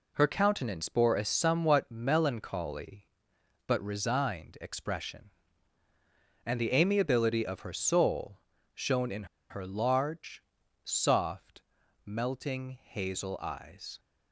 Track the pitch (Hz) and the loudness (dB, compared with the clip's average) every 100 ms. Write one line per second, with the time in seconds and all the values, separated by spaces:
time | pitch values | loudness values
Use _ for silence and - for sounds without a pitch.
0 | _ - 147 - 202 208 117 87 - 120 | _ 2 2 4 2 2 -4 -4 -2 4
1 | 117 104 110 - 165 165 160 143 - 113 | 4 4 0 0 2 2 4 4 2 -6
2 | 120 160 156 117 - 92 80 73 - 101 | 2 2 2 -2 -6 -4 -4 -6 -10 -14
3 | _ _ _ _ _ _ - 113 101 101 | _ _ _ _ _ _ -2 -2 0 -4
4 | 117 127 135 87 87 - - - - 90 | -2 0 -2 -4 -10 -14 -12 -8 -6 -4
5 | - 82 101 _ _ _ _ _ _ _ | -6 -12 -20 _ _ _ _ _ _ _
6 | _ _ _ _ - 123 117 131 185 202 | _ _ _ _ -4 0 2 4 4 2
7 | 170 120 113 113 104 95 95 - - 175 | 4 4 4 2 -2 -4 -8 -4 2 4
8 | 131 76 - - _ _ _ - - 127 | 4 0 -6 -14 _ _ _ -10 -2 0
9 | 123 101 95 _ _ 101 92 101 123 131 | 0 -6 -10 _ _ -10 -6 -2 2 2
10 | 143 165 - - _ _ _ _ - - | 0 -6 -14 -18 _ _ _ _ -4 0
11 | - 120 85 - _ - _ _ _ _ | 4 4 2 -6 _ -20 _ _ _ _
12 | - 107 123 135 143 131 131 123 _ 107 | -8 -4 -4 -4 -6 -6 -8 -14 _ -4
13 | 95 92 95 95 82 73 76 87 - - | -2 -2 -4 -6 -6 -8 -12 -14 -14 -14
14 | _ _ _ | _ _ _